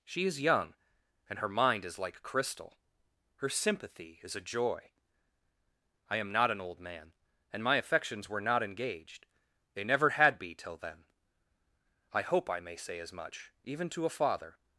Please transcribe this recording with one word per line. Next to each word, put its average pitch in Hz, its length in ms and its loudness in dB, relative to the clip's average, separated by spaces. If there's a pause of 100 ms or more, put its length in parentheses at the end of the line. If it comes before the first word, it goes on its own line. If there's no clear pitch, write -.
She 180 220 -2
is 151 160 0
young; 117 340 4 (540)
and 101 100 -6
her 107 100 0
mind 110 360 4
is 87 140 -8
like 92 220 -4
crystal! - 560 -4 (600)
Her 139 120 -2
sympathy 101 760 -2
is 87 120 -8
a 101 60 -4
joy! 104 500 -2 (1160)
I 104 80 -2
am 101 140 -4
not 117 200 4
an 101 100 -2
old 87 180 -8
man, 85 340 -12 (380)
and 107 120 -6
my 135 140 4
affections 120 520 -2
were 104 120 -4
not 117 220 2
engaged. 98 640 -8 (480)
They 101 100 -6
never 139 260 4
had 147 280 6
be 87 160 -12
till 87 220 -10
then. 80 280 -12 (1080)
I 104 100 2
hope 170 280 2
I 87 100 -2
may 87 160 -10
say 87 220 -8
as 85 140 -10
much, - 400 -12 (120)
even 156 260 -4
to 165 160 -2
a 156 40 2
father!" 95 480 0 (200)